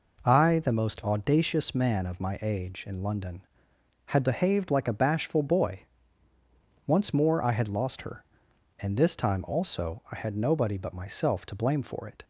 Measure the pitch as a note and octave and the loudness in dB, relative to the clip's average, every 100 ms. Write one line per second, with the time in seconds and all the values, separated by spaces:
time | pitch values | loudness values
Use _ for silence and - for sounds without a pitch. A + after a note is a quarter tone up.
0 | _ _ - C3 E3 E3 D3 A2+ A2 - | _ _ 4 6 6 4 2 2 0 -2
1 | G#2+ G#2+ G#2 D#3 E3 D#3+ - B2+ B2+ G#2 | -2 0 2 2 2 0 -2 0 2 2
2 | F2+ F2+ F#2+ G2 G#2+ G2+ F2+ F#2 - F#2+ | -2 -4 -4 -2 -2 -2 -4 -10 -8 -4
3 | G2+ G#2+ F#2 F2 _ _ _ _ _ _ | -2 -2 -6 -10 _ _ _ _ _ _
4 | - C#3+ C3 A#2+ F#3 G3+ F#3+ C#3 B2 G#2+ | 0 2 2 0 2 2 2 0 0 2
5 | D3 D#3+ - D#3 C#3 F3+ G#2 F#2+ _ _ | 2 2 0 0 2 2 2 -4 _ _
6 | _ _ _ _ _ _ _ _ - E3+ | _ _ _ _ _ _ _ _ 0 2
7 | G3+ D3 D#3 D#3+ A#2+ G#2+ A2 G2+ C3 - | 2 2 2 2 0 0 0 -2 -2 -4
8 | - - _ _ _ _ _ - G2 G#2 | -12 -12 _ _ _ _ _ -6 -2 2
9 | E3+ - A2 F#2+ - D3 F#3 - E2+ E2 | 2 2 0 0 -2 -4 -2 -4 -4 -6
10 | - A2 A2 G#2 A#2+ D#3 A2+ G2+ F#2 F2+ | -10 -8 -6 -2 0 2 0 -2 -6 -8
11 | F#2 - D3+ G2 - G2 A#2+ D3 - - | -6 -2 0 -2 -6 -2 0 0 -4 -8
12 | G#2+ - | -10 -14